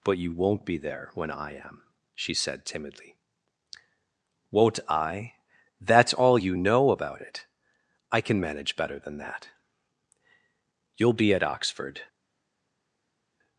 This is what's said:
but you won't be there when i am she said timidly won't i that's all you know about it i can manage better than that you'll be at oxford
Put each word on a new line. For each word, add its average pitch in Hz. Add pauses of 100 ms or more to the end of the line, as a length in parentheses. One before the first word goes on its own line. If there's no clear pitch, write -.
but 98
you 87
won't 95
be 87
there 71
when 80
i 73
am - (320)
she -
said -
timidly - (1300)
won't 110
i 80 (460)
that's 113
all 127
you 92
know 110
about 73
it - (640)
i 117
can 107
manage 76
better 71
than 73
that - (1500)
you'll 117
be 107
at 87
oxford 69 (1600)